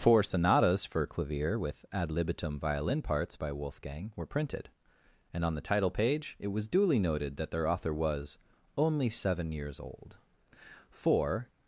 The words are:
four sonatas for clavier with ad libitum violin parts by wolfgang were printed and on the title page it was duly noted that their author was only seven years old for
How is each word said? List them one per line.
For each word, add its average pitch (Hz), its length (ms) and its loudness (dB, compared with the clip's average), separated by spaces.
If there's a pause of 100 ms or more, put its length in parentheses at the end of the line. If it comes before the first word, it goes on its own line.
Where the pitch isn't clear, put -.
four 113 220 8
sonatas 92 600 4
for - 220 -2
clavier 76 540 -2
with 76 320 -6
ad 90 180 -2
libitum 80 500 -2
violin 78 440 -2
parts 78 320 -2
by 76 180 -6
wolfgang 73 640 -8
were 82 100 -6
printed - 440 -6 (640)
and 85 100 0
on 82 120 2
the 73 120 -6
title 98 240 2
page 127 480 -2
it - 80 -6
was 107 220 -2
duly 180 300 4
noted 76 360 0
that 78 160 -4
their 80 160 0
author 82 260 0
was 76 440 -2 (400)
only 147 320 0
seven 87 420 -2
years 73 260 -6
old - 380 -14 (760)
for 98 600 0 (180)